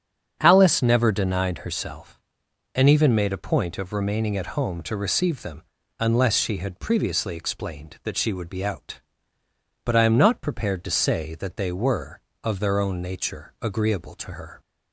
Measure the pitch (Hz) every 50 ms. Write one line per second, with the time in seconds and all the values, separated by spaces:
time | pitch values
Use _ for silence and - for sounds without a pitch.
0 | _ _ _ _ _ _ _ _ - 160 185 196 196 170 - - 127 120 120 117
1 | 117 113 101 101 98 92 92 92 92 92 87 - - 110 - - - 82 76 78
2 | - - - _ _ _ _ _ _ _ _ _ _ _ _ 131 135 139 147 147
3 | 156 135 117 107 104 98 98 95 - - 165 135 95 87 87 - 95 92 110 104
4 | 101 101 104 110 110 107 101 98 90 - - 147 135 101 87 85 80 - 113 98
5 | 101 - - - 185 180 147 - - - 76 76 _ _ _ _ _ _ _ _
6 | 113 113 113 120 127 117 - - - - 107 85 90 98 92 _ - - 226 208
7 | 131 92 82 - - 101 85 82 - - - - 110 87 78 73 73 78 - -
8 | _ 110 98 - - 113 98 92 87 85 - 92 95 104 95 - _ - - -
9 | _ _ _ _ _ _ _ _ _ _ _ _ _ _ _ _ _ - 113 117
10 | 113 113 113 120 160 220 247 _ - 151 117 - - 101 95 87 - 98 - -
11 | - - 117 85 78 78 80 - 98 92 - - 98 90 87 92 110 135 120 85
12 | 69 73 - - _ _ _ _ - 113 104 92 104 101 98 101 101 98 92 87
13 | 87 90 95 92 - - 80 73 71 - _ _ - 110 95 110 107 110 104 90
14 | - - - - - - 85 82 82 82 - - _ _ _ _ _ _